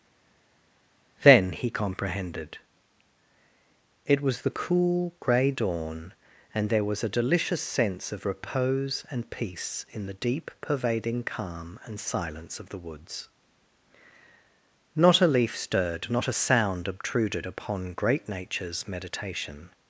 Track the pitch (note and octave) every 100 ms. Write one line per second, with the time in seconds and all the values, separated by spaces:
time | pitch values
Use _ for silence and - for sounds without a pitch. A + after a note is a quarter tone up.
0 | _ _ _ _ _ _ _ _ _ _
1 | _ _ D3 A#2+ F#2 - A#2+ - G#2 F#2
2 | F#2+ F#2+ F2+ E2 D#2 - _ _ _ _
3 | _ _ _ _ _ _ _ _ _ _
4 | - C#3 C#3 B2 C3 - - F3 F3 F3
5 | F3 _ - B2 C#3 C3+ G#2 E2+ D#2+ D#2+
6 | E2+ - _ - _ G#2+ G#2 A2 G#2 G#2
7 | A2 A#2+ A#2+ E3+ - E3+ - - A2 F2+
8 | - G2 G2+ F#2+ - C3 B2+ C3+ C3+ B2+
9 | - B2+ - - G#2+ F2+ - - - A2
10 | G2 F#2 B2 C#3+ - - - C#3+ B2 A#2
11 | A#2 A#2+ A#2+ - F#2+ E2 E2 F2+ - G#2
12 | - G#2+ E2 D#2 E2+ - F#2+ F#2+ E2+ D2+
13 | D#2+ - - _ _ _ _ _ _ -
14 | - - - - _ _ _ _ _ D3+
15 | F3 E3 F3 B2+ A#2 - - G2+ F2 E2+
16 | - A#2+ B2+ - - B2 G#2 F2+ F2 F#2
17 | - A#2+ G#2+ F#2 F#2 - - G2+ F#2 E2+
18 | G#2+ C#3 - F#2+ F#2 - F2+ E2+ - F2+
19 | F2+ - G2+ F2 - D2 F2 _